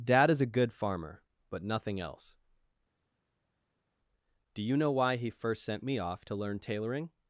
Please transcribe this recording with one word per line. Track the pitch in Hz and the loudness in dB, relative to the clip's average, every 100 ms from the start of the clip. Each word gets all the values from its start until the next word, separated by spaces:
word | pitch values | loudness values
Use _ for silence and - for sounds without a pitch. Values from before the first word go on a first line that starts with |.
Dad | 120 127 151 | 6 6 6
is | 147 | 6
a | 127 | 2
good | 117 120 | 2 0
farmer, | - 104 92 78 95 _ _ _ | 0 -2 -2 -6 -14 _ _ _
but | 95 | -8
nothing | 98 110 - 98 | -4 -4 -4 -6
else. | 82 - - _ _ _ _ _ _ _ _ _ _ _ _ _ _ _ _ _ _ _ _ _ _ | -6 -10 -20 _ _ _ _ _ _ _ _ _ _ _ _ _ _ _ _ _ _ _ _ _ _
Do | - | -6
you | 107 139 | 0 2
know | 151 | 2
why | 131 127 123 | 2 2 0
he | 120 | -4
first | - 117 110 | -4 -4 -2
sent | - 107 | -4 -6
me | 131 131 | -4 -4
off | 87 90 - | -4 -6 -8
to | 101 | -6
learn | 104 101 | -4 -6
tailoring? | - 107 110 135 165 _ | -4 -4 -4 -6 -8 _